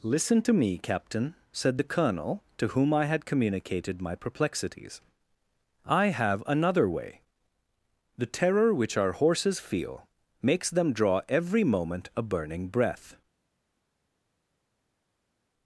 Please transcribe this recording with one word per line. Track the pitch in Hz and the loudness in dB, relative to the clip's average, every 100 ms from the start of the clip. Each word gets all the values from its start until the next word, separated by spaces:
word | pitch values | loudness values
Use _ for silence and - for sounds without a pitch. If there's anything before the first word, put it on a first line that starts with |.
"'Listen | 110 147 - 233 | 0 0 4 4
to | 226 | 6
me, | 214 107 90 | 4 4 0
captain,' | - 92 _ 110 135 - _ | -2 -4 _ -4 -4 -6 _
said | - 135 127 | -2 0 0
the | |
colonel, | 143 - 147 87 82 196 _ - | -2 0 0 0 -4 -6 _ -4
to | 113 | -2
whom | 131 143 | 2 2
I | 151 | 2
had | 147 156 - | 0 -2 -2
communicated | 143 110 95 - 92 90 90 | 0 0 -2 -4 -6 -4 -6
my | 87 87 | -6 -6
perplexities. | 120 - 151 - 95 - 50 - _ _ _ _ _ _ _ _ | -8 -4 -4 -4 -8 -10 -18 -20 _ _ _ _ _ _ _ _
'I | - 160 202 | 0 2 2
have | 127 110 101 - | 2 0 0 0
another | 147 170 185 104 | 2 2 4 2
way. | 80 53 - _ _ _ _ _ _ _ _ _ - | 0 -6 -16 _ _ _ _ _ _ _ _ _ -8
The | 120 | -6
terror | - 180 202 226 | 0 2 4 2
which | 175 110 - | 2 0 0
our | 95 | 0
horses | 90 156 170 196 185 | 2 2 2 -2 -4
feel, | - 92 69 65 - _ _ _ | -4 -4 -4 -12 -18 _ _ _
makes | 120 139 - | 0 0 0
them | 170 165 | 0 0
draw | 110 104 92 - | 2 2 2 0
every | 135 175 226 | -2 0 0
moment | 180 98 85 90 - - | 2 0 -2 -6 -6 -8
a | |
burning | 113 92 76 82 92 | -4 -4 -4 -8 -4
breath. | 120 113 - - - _ _ _ _ _ _ _ _ _ _ _ _ _ _ _ _ _ _ _ _ _ _ _ _ | 0 0 -2 -16 -20 _ _ _ _ _ _ _ _ _ _ _ _ _ _ _ _ _ _ _ _ _ _ _ _